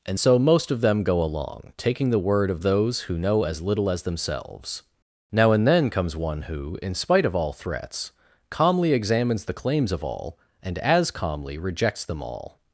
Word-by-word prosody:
And 95 +1 -4
so 125 +2 +6
most 155 +2 +4
of 125 -3 -2
them 105 -3 +3
go 90 -2 +2
along, 75 -3 -6
taking 125 +2 -1
the 110 -3 +3
word 100 +1 +1
of 85 -4 -4
those 105 +5 +1
who 90 - -5
know 105 +5 +1
as 80 0 -5
little 100 +1 0
as 90 -1 -4
themselves. 85 -2 -6 0.5
Now 110 +1 +6
and 110 0 +4
then 165 -7 +5
comes 90 -4 -3
one 80 -1 -5
who, 75 -2 -8
in 95 0 -5
spite 180 - +3
of - - -1
all 80 -4 -1
threats, - - -7 0.4
calmly 170 -1 +3
examines 115 -2 +1
the - - -6
claims 130 -5 -1
of 85 - -4
all, - - -8 0.2
and 95 -1 -7
as 165 +2 +3
calmly 75 -4 -6
rejects 90 0 -2
them - - -7
all. - - -11
100 Hz, 195 wpm, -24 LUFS, 85-120 Hz, 0.5 s, so